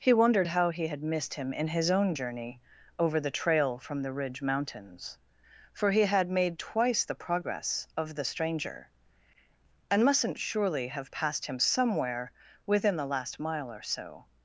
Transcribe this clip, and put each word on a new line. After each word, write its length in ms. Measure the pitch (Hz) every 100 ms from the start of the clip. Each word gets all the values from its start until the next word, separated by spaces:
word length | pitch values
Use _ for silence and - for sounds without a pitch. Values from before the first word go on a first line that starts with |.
He 100 | 262
wondered 340 | 233 233 214 170
how 240 | 175 175
he 180 | 165 160
had 160 | 147
missed 300 | 156 160 -
him 180 | - 135
in 160 | 131 156
his 220 | 165 165
own 260 | 190 202
journey 480 | 160 123 120 120 127 _ - - -
over 200 | 170 156
the 120 | 143
trail 480 | - 175 160 139 123
from 240 | - 143
the 80 | 135
ridge 320 | 135 135 127
mountains, 760 | 135 139 143 113 98 87 - - _ _ _ - -
for 160 | - 208
he 120 | 202
had 280 | 202 196 180
made 300 | 185 180 170
twice 440 | - 220 247 226
the 120 | - 131
progress 720 | - 175 151 90 - - - -
of 160 | 156
the 100 | 147
stranger, 680 | 135 - 160 160 - 64 67 _ _ _ _ _ _ _ _ _ _
and 160 | 202 247
mustn't 320 | 269 208 -
surely 480 | - 214 202 151 123
have 260 | 143 135
passed 360 | - 151 151 -
him 120 | 127
somewhere 720 | - - 247 185 123 120 123 _ - - -
within 320 | 202 208 170
the 80 | 139
last 340 | 139 127 -
mile 320 | 156 156 131
or 100 | 110
so. 440 | - - 87 76 - _